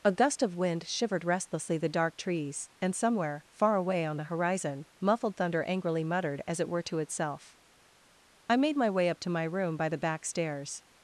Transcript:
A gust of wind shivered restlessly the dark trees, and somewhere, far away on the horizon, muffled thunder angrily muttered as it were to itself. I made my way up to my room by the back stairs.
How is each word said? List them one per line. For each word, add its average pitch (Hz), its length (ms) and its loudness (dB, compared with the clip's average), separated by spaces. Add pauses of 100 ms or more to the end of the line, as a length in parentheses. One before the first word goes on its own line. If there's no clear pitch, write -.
A 208 80 6
gust 247 300 4
of 190 140 2
wind 175 320 0
shivered 190 360 -2
restlessly 175 540 0
the 160 100 0
dark 165 300 0
trees, 156 540 -4 (100)
and 185 140 0
somewhere, 170 540 0
far 214 260 2
away 180 280 2
on 156 140 -2
the 151 60 -4
horizon, 165 640 -2 (120)
muffled 208 380 0
thunder 170 280 0
angrily 170 420 0
muttered 160 420 -2
as 165 100 -4
it 170 120 0
were 170 140 -2
to 160 160 -4
itself. 151 580 -6 (920)
I 233 80 4
made 294 220 4
my 233 120 4
way 185 200 4
up 160 100 -2
to 180 100 -4
my 170 140 0
room 170 320 -2
by 160 140 0
the 160 80 -2
back 160 260 -4
stairs. 147 600 -4 (200)